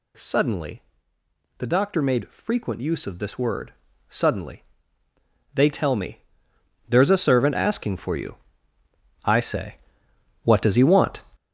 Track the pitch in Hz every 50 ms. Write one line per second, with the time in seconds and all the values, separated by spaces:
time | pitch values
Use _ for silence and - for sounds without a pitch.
0 | _ _ _ - - - - 233 196 131 104 87 78 78 90 - _ _ _ _
1 | _ _ _ _ _ _ _ _ _ _ _ _ 127 120 165 190 202 196 - 165
2 | 143 135 131 120 101 - _ _ _ - 233 240 - - 110 92 127 156 165 -
3 | - 104 90 87 104 98 - - 123 117 101 62 62 - _ _ _ _ _ _
4 | _ _ - - - 160 127 101 85 67 62 - _ _ _ _ _ _ _ _
5 | _ _ _ _ _ _ _ _ _ _ _ 135 143 151 143 - 156 143 131 107
6 | 90 - 120 _ _ _ _ _ _ _ _ _ _ _ _ _ _ - 120 123
7 | 135 151 190 180 - - 131 123 123 147 127 90 92 101 - - - 107 95 87
8 | - 95 85 71 - 50 - _ _ _ _ _ _ _ _ _ _ _ _ _
9 | _ _ _ _ - - 107 120 - - - 85 - - - _ _ _ _ _
10 | _ _ _ _ _ _ _ _ _ 113 113 104 - 110 95 117 131 151 190 190
11 | 127 - - - - - - _ _ _